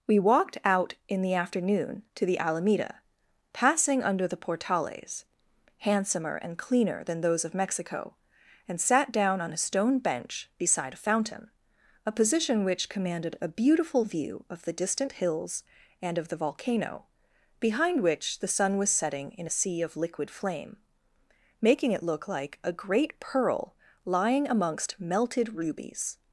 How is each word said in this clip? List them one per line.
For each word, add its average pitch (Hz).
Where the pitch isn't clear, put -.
We 214
walked 233
out 185
in 190
the 185
afternoon 180
to -
the 180
Alameda, 165
passing 277
under 190
the 170
portales; -
handsomer 196
and 170
cleaner 240
than 165
those 170
of 160
Mexico; -
and 175
sat 262
down 196
on 160
a 160
stone 233
bench -
beside 147
a -
fountain, 220
a 220
position 226
which 185
commanded 175
a 180
beautiful 277
view 170
of 170
the 170
distant 190
hills 170
and 175
of 165
the 160
volcano, 170
behind 277
which -
the -
sun 196
was 202
setting 143
in 170
a 160
sea 175
of 165
liquid 160
flame, -
making 254
it 180
look 160
like 147
a -
great 202
pearl -
lying 226
amongst 170
melted 220
rubies. -